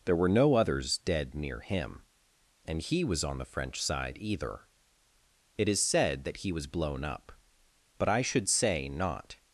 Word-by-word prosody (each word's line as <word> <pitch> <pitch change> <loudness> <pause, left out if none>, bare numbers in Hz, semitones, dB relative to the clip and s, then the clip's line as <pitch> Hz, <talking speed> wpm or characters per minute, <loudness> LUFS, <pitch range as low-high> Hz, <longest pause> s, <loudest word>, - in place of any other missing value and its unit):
"There 90 - +3
were 90 +2 +3
no 135 +8 +7
others 70 - +2
dead 70 -5 -2
near 75 -4 -6
him, - - -5 0.6
and 80 0 -4
he 165 - 0
was 80 - 0
on 70 -2 -4
the 65 - -7
French 65 +1 -6
side 65 -1 -2
either. 105 -2 -6 0.9
It 105 - +2
is 100 -1 +4
said 70 -8 +3
that - - -7
he 100 - -4
was 80 -4 -5
blown 75 -3 -4
up, 75 -4 -8 0.7
but - - 0
I - - +4
should - - 0
say 65 - +4
not. 70 - -5
75 Hz, 175 wpm, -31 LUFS, 70-100 Hz, 0.9 s, no